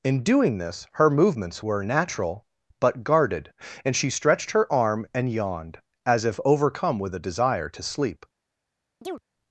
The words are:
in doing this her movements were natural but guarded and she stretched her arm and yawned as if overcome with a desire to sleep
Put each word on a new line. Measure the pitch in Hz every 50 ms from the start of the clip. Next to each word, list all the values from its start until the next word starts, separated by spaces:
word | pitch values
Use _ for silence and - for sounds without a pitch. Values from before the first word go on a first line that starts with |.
| -
in | 135 135 131 120
doing | 208 254 285 254 170 110
this | 92 87 85 90 - - _ _
her | - 156 156
movements | 143 143 175 214 160 113 92 85 85 -
were | - 107 104 101 98
natural | 104 131 151 175 170 - - 98 82 90 107 _ _ _ _ _ _ _ _
but | 120 123 - 131 104
guarded | - 151 160 147 104 92 80 71 - _ _ - - - - -
and | 135 123
she | - -
stretched | 135 - - - 147 160 - - -
her | - 214 - -
arm | 156 131 113 107 107 110 107 -
and | - 127 123
yawned | 127 113 110 104 95 90 82 80 82 82 - _ _ _ _ _
as | 120 120 117 107
if | 117 104 - -
overcome | 139 147 143 147 139 - - - 175 135 104
with | 98 98 90
a | 90 -
desire | 98 87 107 123 131 120 90 78 73
to | - -
sleep | 78 - - - 143 110 - _ - _ _ _ _ _ _ _ _ _ _ _ _ _ _ _ 226 381 359 247 _ _ _ _ _ _